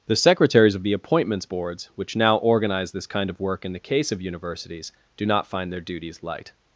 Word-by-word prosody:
The 110 - +2
secretaries 120 - +7
of 95 - -7
the 105 0 0
Appointments 105 - 0
Boards, 90 -2 -7
which 100 +3 -8
now 110 -1 +5
organize 105 -6 +1
this 95 -1 -8
kind 100 -2 -3
of 95 +1 -14
work 95 -1 -4
in 95 - -6
the 90 - -9
case 140 +4 -1
of 100 - -5
Universities, 85 -2 -9 0.2
do 105 - -4
not 105 -1 +1
find 90 -2 -6
their 90 - -7
duties 85 -1 -11
light. - - -10
95 Hz, 215 wpm, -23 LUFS, 90-110 Hz, 0.2 s, secretaries